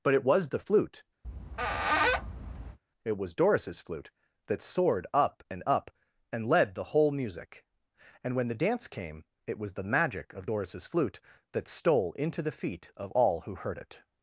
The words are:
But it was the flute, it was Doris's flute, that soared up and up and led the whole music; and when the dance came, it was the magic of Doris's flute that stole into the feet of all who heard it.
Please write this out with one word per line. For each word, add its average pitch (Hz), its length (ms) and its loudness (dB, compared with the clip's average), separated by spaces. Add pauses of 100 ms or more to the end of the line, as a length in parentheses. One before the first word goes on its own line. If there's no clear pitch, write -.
But 139 120 6
it - 80 4
was 147 260 4
the - 80 -2
flute, - 460 2 (2000)
it 107 140 0
was 92 160 -4
Doris's 160 480 2
flute, 76 300 -10 (340)
that 104 160 -2
soared 139 540 0
up - 340 2
and 95 160 -8
up - 240 0 (420)
and 113 140 -4
led 127 300 4
the 98 80 -4
whole 151 260 4
music; 131 560 -6 (580)
and 127 120 -2
when 123 140 2
the 113 120 -2
dance 226 240 0
came, 80 400 -10 (220)
it 104 100 -4
was 104 160 -6
the 98 160 -6
magic 127 440 0
of 92 120 -10
Doris's 98 440 -4
flute 151 340 -2 (320)
that - 160 -4
stole 117 460 2
into 156 280 -2
the 151 80 -2
feet - 460 -8
of 101 160 -10
all 110 300 4
who 101 120 -8
heard 92 240 -6
it. - 240 -18 (200)